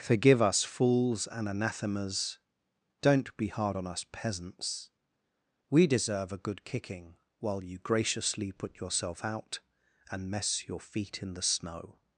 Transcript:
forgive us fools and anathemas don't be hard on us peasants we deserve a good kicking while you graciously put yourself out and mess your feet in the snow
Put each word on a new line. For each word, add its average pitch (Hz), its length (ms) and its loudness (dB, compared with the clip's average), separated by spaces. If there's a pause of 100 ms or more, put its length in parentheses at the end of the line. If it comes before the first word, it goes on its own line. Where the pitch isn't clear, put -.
forgive 120 400 8
us 101 220 4
fools 123 640 2
and 113 200 -6
anathemas 101 920 -2 (640)
don't 139 340 4
be 107 120 -2
hard 101 280 -2
on 95 100 -4
us 87 280 -8
peasants - 800 -8 (800)
we 165 180 8
deserve 101 440 0
a 98 60 -6
good 101 260 -6
kicking 87 540 -10 (220)
while 98 260 -2
you 90 140 -10
graciously 107 720 -2
put - 260 -10
yourself 90 460 -4
out 110 340 -6 (500)
and 95 220 -6
mess - 380 -4
your 92 100 -8
feet - 420 -8
in 95 120 -6
the 90 100 -8
snow 85 560 -6 (180)